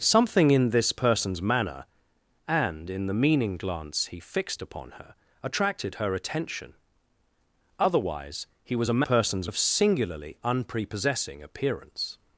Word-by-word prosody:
Something 220 Hz, -8 st, +6 dB
in 130 Hz, -4 st, +5 dB
this 120 Hz, 0 st, +4 dB
person's 100 Hz, -7 st, +1 dB
manner, 115 Hz, -2 st, 0 dB, 0.6 s
and 80 Hz, +3 st, -1 dB
in 95 Hz, +1 st, -4 dB
the 95 Hz, -, -2 dB
meaning 125 Hz, -4 st, +3 dB
glance 85 Hz, -4 st, -3 dB
he 90 Hz, -, -12 dB
fixed 190 Hz, -, -4 dB
upon -, -, -12 dB
her -, -, -19 dB, 0.3 s
attracted 200 Hz, -, -2 dB
her 100 Hz, -3 st, 0 dB
attention; 95 Hz, -, -5 dB, 1.0 s
otherwise, 75 Hz, 0 st, 0 dB, 0.2 s
he 125 Hz, -, -4 dB
was 120 Hz, 0 st, 0 dB
a 120 Hz, +3 st, +3 dB
person's 115 Hz, -9 st, +2 dB
of -, -, -7 dB
singularly 185 Hz, -, +2 dB
unprepossessing 115 Hz, -, -2 dB
appearance. 75 Hz, 0 st, -5 dB
115 Hz, 125 wpm, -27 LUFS, 90-130 Hz, 1.0 s, Something